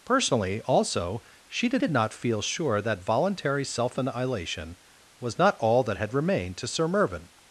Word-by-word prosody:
Personally, 125 - +2
also, 205 - +1 0.3
she 245 - 0
did 260 +1 +1
did 280 - 0
not 110 -5 +2
feel 115 -4 -2
sure 105 0 0
that 110 -5 -3
voluntary 140 - 0
self 120 0 -2
annihilation 125 - -4 0.4
was 120 +1 -6
not 200 +3 +6
all 115 +3 +4
that 110 -6 -3
had 110 +3 -4
remained 140 - 0
to 125 - -6
Sir 160 +5 0
Mervyn. 160 - 0
125 Hz, 170 wpm, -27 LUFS, 110-165 Hz, 0.4 s, not